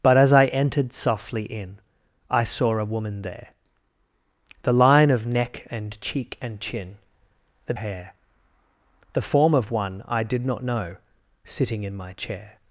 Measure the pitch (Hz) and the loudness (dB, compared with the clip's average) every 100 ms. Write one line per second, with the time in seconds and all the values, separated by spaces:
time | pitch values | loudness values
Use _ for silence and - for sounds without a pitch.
0 | 135 127 135 139 135 135 139 143 127 - | 6 6 8 8 6 2 0 0 -2 -2
1 | 127 110 - 113 107 110 92 98 _ _ | -2 -2 -4 -8 -6 -10 -10 -14 _ _
2 | _ _ _ 120 113 - 120 110 107 110 | _ _ _ -2 0 0 0 0 -2 -4
3 | 107 101 98 87 - _ _ _ _ _ | -6 -6 -8 -12 -18 _ _ _ _ _
4 | _ _ _ _ _ - - 120 127 147 | _ _ _ _ _ -6 0 6 6 8
5 | 151 123 117 120 120 - - 117 104 107 | 6 2 0 -2 -2 -8 -12 -10 -10 -10
6 | - 143 120 - 120 104 - 113 92 104 | -6 -6 -8 -10 -12 -10 -8 -8 -10 -16
7 | _ _ _ _ _ _ - 117 107 92 | _ _ _ _ _ _ -8 -6 -6 -8
8 | 92 _ _ _ _ _ _ _ _ _ | -12 _ _ _ _ _ _ _ _ _
9 | _ 147 - 143 160 147 104 117 98 95 | _ -4 0 2 4 2 0 -4 -4 -8
10 | - 117 110 123 127 113 123 120 87 90 | -6 -4 -2 -2 -2 -4 -4 -4 -6 -12
11 | _ _ _ _ - - 135 110 101 98 | _ _ _ _ -8 -4 -2 -4 -6 -8
12 | 90 92 - 95 104 _ _ | -12 -12 -10 -10 -12 _ _